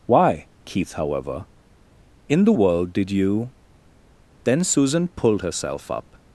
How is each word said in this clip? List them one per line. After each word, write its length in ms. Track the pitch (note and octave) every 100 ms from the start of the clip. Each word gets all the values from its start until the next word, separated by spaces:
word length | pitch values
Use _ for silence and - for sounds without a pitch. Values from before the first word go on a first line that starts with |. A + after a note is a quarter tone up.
"Why, 420 | - B2+ F3 D#2+ - _
Keith, 280 | - G2 E2
however 540 | - D2+ C#2+ C2 C2+ - _ _ _ _ _ _ _ -
in 180 | D3+
the 80 | G#3
world 420 | F#3+ G2 E2+ F2+
did 180 | F#2+ F#2+
you" 420 | G2 F#2+ G#2 A#2+ _ _ _ _ _ _ _ _ _
Then 200 | - C#3
Susan 440 | F3+ - C#3 E3 F3
pulled 340 | - A#2 G#2
herself 520 | F2+ - D2 C#2+ -
up. 260 | A1+ - - _